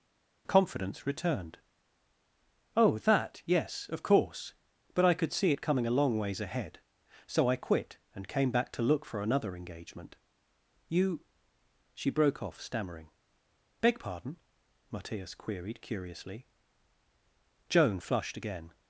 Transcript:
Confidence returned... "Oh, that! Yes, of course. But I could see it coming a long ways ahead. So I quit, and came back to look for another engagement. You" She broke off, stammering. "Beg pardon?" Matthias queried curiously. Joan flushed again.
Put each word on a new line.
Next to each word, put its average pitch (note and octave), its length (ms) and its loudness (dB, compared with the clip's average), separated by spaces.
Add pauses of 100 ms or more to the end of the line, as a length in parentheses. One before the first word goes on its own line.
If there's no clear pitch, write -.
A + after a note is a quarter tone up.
(460)
Confidence - 600 2
returned... C3+ 520 -2 (1160)
"Oh, F3 220 6
that! D#3 480 2
Yes, - 440 0
of D#3+ 120 -6
course. - 500 2 (420)
But F3+ 120 6
I F3+ 80 6
could F3 180 -2
see - 200 2
it C#3 120 0
coming C3 240 2
a A#2 60 0
long B2+ 260 4
ways G2+ 220 -2
ahead. G#2 400 -6 (460)
So C3+ 220 2
I B2+ 80 2
quit, - 420 -2 (180)
and G2 120 -10
came C3+ 220 0
back B2 220 -2
to - 100 -4
look C#3 240 2
for G#2 160 -6
another G#2+ 340 -2
engagement. F2 600 -12 (720)
You" F3+ 340 0 (720)
She - 160 -2
broke D3 320 2
off, F#2 180 -8
stammering. E2+ 480 -8 (720)
"Beg A#3 200 2
pardon?" G2+ 360 -8 (540)
Matthias G2+ 440 -8
queried G2+ 460 -8
curiously. F#2+ 680 -8 (1200)
Joan A#2 300 4
flushed - 380 -4
again. F#2 380 -8 (180)